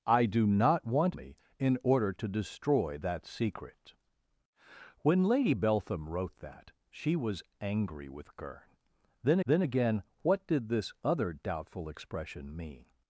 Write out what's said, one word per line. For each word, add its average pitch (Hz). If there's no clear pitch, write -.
'I 120
do 110
not 110
want 147
me 69
in 131
order 123
to -
destroy 98
that 87
secret'! -
When 185
Lady 226
Beltham 98
wrote 90
that -
she -
was 110
angry 98
with 71
Gurn. 71
Then 160
then 165
again 120
what 190
did 127
this 113
other 131
doubtful 80
expression 76
mean? 76